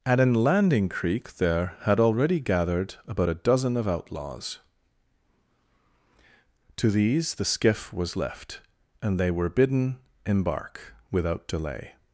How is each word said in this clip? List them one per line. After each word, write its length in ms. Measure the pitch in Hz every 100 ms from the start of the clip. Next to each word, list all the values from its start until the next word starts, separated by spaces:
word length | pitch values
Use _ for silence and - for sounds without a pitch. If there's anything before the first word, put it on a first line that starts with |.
At 160 | - 127
an 140 | 127
landing 560 | 117 123 190 196 127 92
creek 460 | - 87 104 -
there 420 | - 87 82 87 -
had 180 | - 104
already 400 | 113 110 151 175
gathered 560 | 131 90 87 87 95 - -
about 220 | 95 87
a 60 |
dozen 420 | 82 - 131 131 120
of 100 | 107
outlaws. 720 | 85 - 78 71 62 - - _ _ _ _ _ _ _ _ _ _ _ _ _ _ _ _ _ _ _ _ _ -
To 120 | 113
these 440 | 104 107 151 160
the 100 | -
skiff 480 | 95 - 113 104 -
was 240 | 95 87 95
left, 460 | 69 - - - _ _ _ _
and 180 | 107 92
they 100 | 90
were 200 | 87 87
bidden 500 | 101 131 131 131 127 _ _
embark 720 | - 101 87 73 - - - - _
without 360 | 92 82 82 -
delay. 480 | 82 78 64 - _ _